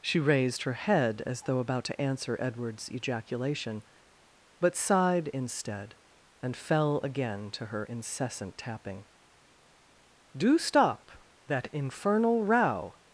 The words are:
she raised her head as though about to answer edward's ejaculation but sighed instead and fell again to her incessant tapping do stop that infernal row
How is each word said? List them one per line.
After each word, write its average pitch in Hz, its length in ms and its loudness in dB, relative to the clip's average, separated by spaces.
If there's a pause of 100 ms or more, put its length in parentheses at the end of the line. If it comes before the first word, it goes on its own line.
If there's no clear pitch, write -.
she - 180 0
raised 135 440 4
her 131 100 -2
head 120 540 2
as 123 160 -4
though 131 160 0
about 127 260 -2
to - 160 -6
answer 135 400 -2
edward's 117 500 -6
ejaculation 120 920 -4 (760)
but 175 160 4
sighed 180 540 4
instead 113 680 -6 (460)
and 127 160 -4
fell 151 440 2
again 117 480 -4
to 107 180 -10
her 107 180 -4
incessant 117 720 -6
tapping 101 480 -10 (1300)
do 220 240 4
stop - 540 2 (360)
that 135 260 -2
infernal 214 720 0
row 151 520 2 (180)